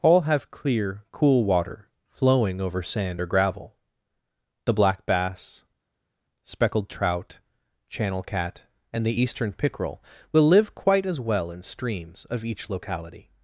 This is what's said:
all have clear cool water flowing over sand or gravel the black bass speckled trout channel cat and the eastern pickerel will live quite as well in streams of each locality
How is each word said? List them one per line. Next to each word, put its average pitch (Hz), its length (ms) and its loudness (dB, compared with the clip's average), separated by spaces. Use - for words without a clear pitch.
all 170 180 6
have 151 280 -2
clear 104 640 -2
cool 135 320 4
water 92 440 0
flowing 120 520 2
over 92 220 -2
sand 90 400 -4
or 90 60 -2
gravel 92 500 0
the 117 80 0
black 98 340 2
bass 92 580 -4
speckled 110 440 -2
trout 87 520 -4
channel 95 340 -4
cat 87 400 -6
and 117 120 -4
the 113 160 0
eastern 120 340 -2
pickerel 87 500 -6
will 156 140 6
live 202 280 4
quite 196 320 0
as 170 120 -4
well 101 320 -2
in 90 120 -12
streams 90 640 -8
of 113 180 -6
each 113 240 -6
locality 85 640 -8